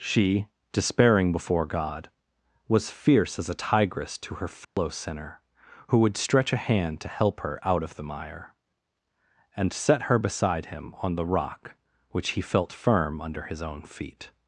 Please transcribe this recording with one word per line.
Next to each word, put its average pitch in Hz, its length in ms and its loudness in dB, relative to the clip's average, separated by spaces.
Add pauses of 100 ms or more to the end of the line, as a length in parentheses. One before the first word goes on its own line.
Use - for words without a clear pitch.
She, 101 440 2 (240)
despairing 101 600 4
before 82 360 0
God, 78 420 -6 (580)
was 110 220 2
fierce - 480 4
as 87 120 -6
a 87 60 -4
tigress - 640 0
to - 180 -12
her 90 120 -6
fellow - 420 -6
sinner 76 520 -12 (480)
who 120 100 6
would 110 180 4
stretch - 340 2
a 135 60 0
hand 85 440 0
to - 60 -12
help - 340 0
her 73 200 -6
out 87 220 0
of 78 140 -8
the 76 80 -12
mire, 78 500 -12 (1040)
and 95 160 0
set 143 300 2
her 123 140 4
beside 98 500 -2
him 76 360 -12
on 87 140 0
the 85 80 -2
rock 85 500 -4 (360)
which - 200 -4
he 101 100 -4
felt 90 300 0
firm 80 500 2
under 78 260 -10
his 80 140 -10
own 76 220 -10
feet. - 480 -16 (160)